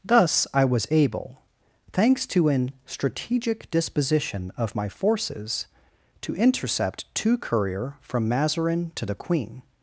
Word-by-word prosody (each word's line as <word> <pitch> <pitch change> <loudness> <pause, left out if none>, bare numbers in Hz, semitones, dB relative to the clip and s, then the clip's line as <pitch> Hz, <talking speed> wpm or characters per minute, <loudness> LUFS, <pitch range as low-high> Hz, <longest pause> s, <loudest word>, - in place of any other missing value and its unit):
Thus 210 -5 +6
I 135 0 +5
was 120 -5 +1
able, 150 -7 0 0.5
thanks 245 +7 +3
to 170 -5 +3
an 130 -2 0
strategic 230 - -3
disposition 145 - 0
of 115 -2 -3
my 105 -1 -3
forces, 190 - -2 0.5
to - - -5
intercept 250 +6 +1
two 230 +2 +2
courier 115 - -3
from 120 -5 -2
Mazarin 165 +6 0
to - - -4
the 100 - -4
queen." 130 - -4
145 Hz, 130 wpm, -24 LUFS, 115-185 Hz, 0.5 s, Thus